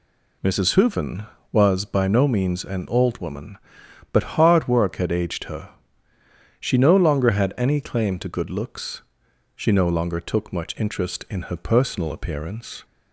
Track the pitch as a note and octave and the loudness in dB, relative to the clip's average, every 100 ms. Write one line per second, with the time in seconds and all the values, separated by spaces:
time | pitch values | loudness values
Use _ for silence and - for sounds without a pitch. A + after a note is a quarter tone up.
0 | _ _ _ _ F#2+ G2 F#2 - A#3 A2+ | _ _ _ _ -2 0 2 4 2 0
1 | C#2+ F2 G#2+ _ _ G#2+ G2+ F#2 G2+ G2 | -4 -6 -10 _ _ 4 4 2 -2 -2
2 | F#2+ A2+ C#3+ A2 F#2 F2+ - F#2 - B2 | 2 2 2 2 0 -2 -4 -6 -2 0
3 | B2+ - D#2+ C#2+ C#2+ G2 _ - - - | 0 0 -8 -8 -12 -18 _ -20 -20 -20
4 | - G#2+ - - D#3+ E3+ B2 A#2+ G2 - | 0 0 0 2 4 4 4 2 2 0
5 | F2 F2 F2 - - D2+ F2 _ _ _ | -2 0 -2 -6 -8 -10 -12 _ _ _
6 | _ _ _ _ _ _ - B2 C3+ F#3+ | _ _ _ _ _ _ -2 4 6 6
7 | F3 C#3 B2 G2+ G2 - B2 D3 - A#2 | 4 4 2 2 0 0 -2 -2 -2 -2
8 | G#2+ F#2 F2+ F2+ F2 F#2 A#2+ - - - | 0 -2 -4 -4 -4 -4 -6 -10 -12 -14
9 | _ _ _ _ _ - - G2+ F2 E2+ | _ _ _ _ _ -4 0 2 2 0
10 | E2+ E2+ - A2 - F2+ E2 - G#2+ - | -2 -4 -2 -4 -2 -6 -6 -6 -4 -2
11 | F2+ - - F#2+ - F2 - A2+ C3+ - | -4 -6 -8 -8 -6 -8 2 2 2 -4
12 | D#2+ D2 - D2 D#2+ A2 - - - _ | -6 -4 -6 -6 -6 -10 -12 -18 -20 _
13 | _ | _